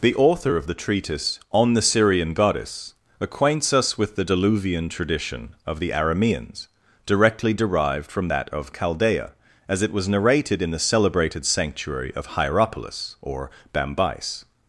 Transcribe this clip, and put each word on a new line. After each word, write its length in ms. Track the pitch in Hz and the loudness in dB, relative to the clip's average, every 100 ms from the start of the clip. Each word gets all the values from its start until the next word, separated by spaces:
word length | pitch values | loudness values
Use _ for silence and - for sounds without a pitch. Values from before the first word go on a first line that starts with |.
The 140 | 117 | 2
author 420 | - 143 175 - 82 | 4 4 4 0 -2
of 80 | |
the 80 | 73 | -2
treatise 640 | 85 - 101 - 76 - - - | -6 -2 -2 -2 -6 -6 -8 0
"On 240 | 104 120 | 2 4
the 60 | 117 | 4
Syrian 500 | - 117 104 92 82 | 4 4 6 4 2
Goddess" 640 | 80 104 73 53 - - _ _ _ | 2 2 0 -6 -14 -16 _ _ _
acquaints 520 | 101 - 143 151 - | -8 0 0 2 2
us 280 | 135 120 - | 2 0 -2
with 160 | 104 | -2
the 100 | - | -2
diluvian 680 | 92 92 98 107 95 85 82 | 0 2 4 2 0 -2 -4
tradition 680 | - 82 78 - 62 58 - - | -6 -4 -2 -4 -10 -12 -12 -8
of 140 | 78 | -4
the 100 | 85 | -4
Arameans, 800 | 78 80 85 113 76 57 - - _ _ _ | 0 0 2 2 0 -6 -16 -20 _ _ _
directly 480 | - 101 110 - 113 | 0 4 4 4 -2
derived 560 | 107 107 87 73 71 73 | 0 0 2 2 -2 -4
from 200 | - | -4
that 240 | 90 71 - | -2 -2 -2
of 240 | 76 71 | -8 -8
Chaldea, 580 | - 87 82 110 82 52 _ _ _ - | -6 -4 0 2 0 -4 _ _ _ -4
as 120 | 95 | -2
it 120 | 104 | 0
was 160 | 101 92 | 0 0
narrated 520 | 101 110 147 143 101 | 2 4 2 2 -2
in 100 | 87 | 0
the 80 | 82 | -2
celebrated 680 | - 113 98 87 80 85 | 0 2 4 2 0 -2
Sanctuary 680 | - - 78 - - 65 65 | -4 -2 -4 -6 -8 -6 -6
of 120 | - | -8
Hierapolis, 880 | - - 71 87 110 - 53 - - - | -6 -2 0 2 0 -2 -12 -12 -14 -12
or 280 | 69 67 67 - _ | -10 -8 -10 -14 _
Bambyce. 720 | 76 69 71 90 52 - - - _ | -4 -4 -2 -2 -4 -12 -12 -18 _